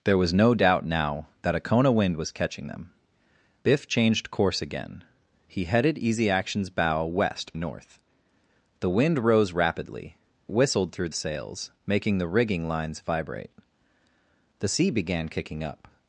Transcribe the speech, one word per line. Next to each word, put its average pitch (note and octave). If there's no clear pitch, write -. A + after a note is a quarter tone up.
There G2
was F2+
no A2+
doubt F#2
now D2+
that E2+
a E2
Kona B2+
wind G2
was D#2+
catching -
them. -
Biff -
changed A2+
course G2
again. D2
He F#2
headed A#2+
Easy A#2
Action's F#2+
bow E2
west F2
north. D#2+
The F#2+
wind C#3
rose A2
rapidly. -
Whistled G#2
through F2
sails, C#2
making G2+
the F2+
rigging F#2
lines D#2+
vibrate. D#2
The G#2
sea -
began E2+
kicking D#2
up. -